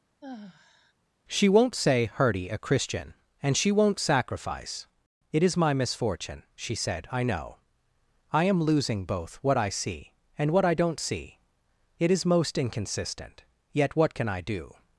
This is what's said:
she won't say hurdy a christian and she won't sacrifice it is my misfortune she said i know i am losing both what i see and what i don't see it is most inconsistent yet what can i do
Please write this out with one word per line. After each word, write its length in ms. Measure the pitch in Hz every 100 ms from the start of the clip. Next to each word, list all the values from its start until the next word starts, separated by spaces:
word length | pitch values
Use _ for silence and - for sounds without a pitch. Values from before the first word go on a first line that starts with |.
| _ _ 277 240 202 - _ _ _ _ _ _ _
she 220 | - 202
won't 260 | 202 254 -
say 300 | 156 123 113
hurdy 420 | - 131 98 90
a 100 | 104
christian 560 | - 135 - 90 76 - _ _
and 140 | 143 135
she 120 | 202
won't 300 | 208 208 196
sacrifice 880 | - 135 - 90 - 67 - - - _ _ _ _
it 100 | 156
is 140 | 180 175
my 160 | 160
misfortune 720 | 135 123 - 117 85 - 69 _ -
she 180 | -
said 320 | 107 - 85 -
i 100 | 127
know 340 | 123 87 62 - _ _ _ _ _ _ _
i 140 | 151 185
am 180 | 185
losing 400 | 156 156 131 104
both 320 | 90 95 82 -
what 160 | 135 127
i 100 | 101
see 460 | - - 78 - _ _ -
and 140 | 151
what 120 | 180
i 100 | 185
don't 280 | 165 170 156
see 400 | - - 69 _ _ _ _ _ _ _
it 120 | 170
is 160 | 185 175
most 320 | 175 156 -
inconsistent 840 | 123 - 98 - 90 - - - _ _ _
yet 240 | 143 139 156
what 160 | 156
can 160 | - 117
i 140 | 92
do 340 | 85 98 71 - _